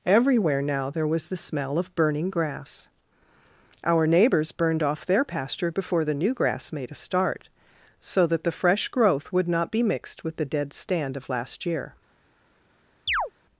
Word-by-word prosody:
Everywhere 205 - +4
now 140 -1 -1
there 155 +2 -1
was 160 +1 -1
the 185 - -5
smell 145 -3 -3
of 180 +1 -3
burning 155 +1 +1
grass. 165 -6 -4 1.0
Our 165 -1 +3
neighbors 165 -2 +5
burned 160 -1 +1
off 150 +1 -1
their 195 +8 +4
pasture 170 - -3
before 175 -2 -1
the 150 - 0
new 180 - +1
grass 255 - -1
made 140 -5 -6
a - - -11
start, 185 +4 -2 0.5
so 185 -2 +2
that 165 -1 -1
the 170 - +1
fresh 180 +4 +2
growth 195 - +2
would 185 -1 +1
not 170 -1 0
be 225 +2 +1
mixed 225 - -3
with 160 -1 -6
the 155 - -1
dead 145 0 -3
stand 150 -7 -2
of 135 0 -10
last 125 +4 -4
year. 165 -5 -4
165 Hz, 170 wpm, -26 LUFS, 150-185 Hz, 1.0 s, neighbors